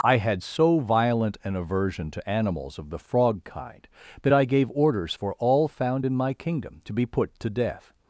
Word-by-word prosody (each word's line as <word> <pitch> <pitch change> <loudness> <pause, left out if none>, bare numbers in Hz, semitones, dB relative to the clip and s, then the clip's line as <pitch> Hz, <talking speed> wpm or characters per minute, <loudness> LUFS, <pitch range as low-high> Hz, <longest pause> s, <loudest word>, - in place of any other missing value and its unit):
I 130 - +6
had 105 -4 -1
so 165 - +3
violent 115 -3 +2
an 95 -1 -4
aversion 90 -2 -3
to 85 - -10
animals 100 -5 -2
of 75 - -13
the - - -9
frog 120 -7 +1
kind - - -14 0.4
that 140 - +5
I 140 -1 +7
gave 135 -2 +2
orders 145 - +1
for 100 -1 -4
all 135 +6 +4
found 130 -1 -2
in 130 0 0
my 130 +1 0
kingdom 135 - -6
to - - -10
be 120 +2 +1
put - - -3
to 115 - -4
death. 120 +2 -4
120 Hz, 200 wpm, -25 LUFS, 100-135 Hz, 0.4 s, I